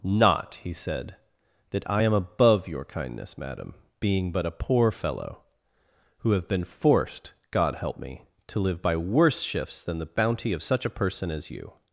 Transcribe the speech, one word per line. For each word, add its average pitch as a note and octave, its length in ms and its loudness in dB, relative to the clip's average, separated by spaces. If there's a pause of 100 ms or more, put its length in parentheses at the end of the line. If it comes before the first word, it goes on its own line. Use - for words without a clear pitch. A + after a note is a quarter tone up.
"Not," G2+ 600 4
he F2 100 -6
said, - 420 -6 (540)
"that - 200 -2
I G#2 140 2
am A2 120 4
above G#2 540 4
your C#2 160 -6
kindness, B1 540 -8
madam, C2 360 -10 (260)
being F#2+ 320 2
but E2+ 140 0
a E2 60 -2
poor A#2+ 400 2
fellow, G1+ 520 -6 (760)
who A2+ 140 0
have F#2 160 0
been F#2 160 0
forced, - 680 0 (160)
God D#2+ 260 2
help - 220 -6
me! C2 280 -12 (220)
to - 120 -4
live F#2 220 0
by E2+ 140 0
worse A#2 460 2
shifts - 420 -6
than E2 160 -4
the D#2+ 60 -4
bounty A2+ 460 0
of D#2+ 100 -4
such - 240 -2
a A2 60 -4
person F#2 400 -2
as D#2 200 -6
you. - 220 -12 (200)